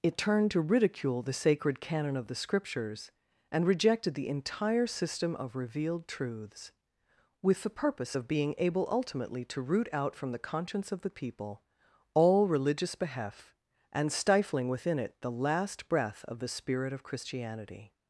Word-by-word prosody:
It 170 - +2
turned 210 0 +4
to 175 -3 +4
ridicule 155 - +3
the 135 0 -3
sacred 145 -2 +2
canon 150 -4 -2
of 125 -4 -4
the 125 - -7
Scriptures 120 - -3 0.4
and 160 +3 +2
rejected 195 0 +4
the 140 -2 -5
entire 210 - 0
system 175 -6 -2
of 130 -3 -8
revealed 155 +7 -3
truths, 110 -5 -8 0.7
with 190 -1 +3
the 220 - -1
purpose 220 - -2
of 130 -4 -3
being 150 -1 +1
able 180 +2 +2
ultimately 135 - -2
to 135 - -5
root 195 - +1
out 140 -1 -1
from 135 -3 -6
the 120 - -5
conscience 180 - -4
of 195 - -3
the 195 - -4
people 110 - -9 0.5
all 180 +6 +8
religious 150 +1 +1
behef 130 - -7 0.4
and 150 +1 0
stifling 195 -8 +3
within 130 +4 0
it - - -6
the 125 - -3
last 155 +11 -1
breath 135 -11 0
of 115 0 -10
the 125 - -4
spirit 130 +1 -2
of 135 -1 -8
Christianity. 110 -6 -8
150 Hz, 160 wpm, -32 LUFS, 125-185 Hz, 0.7 s, all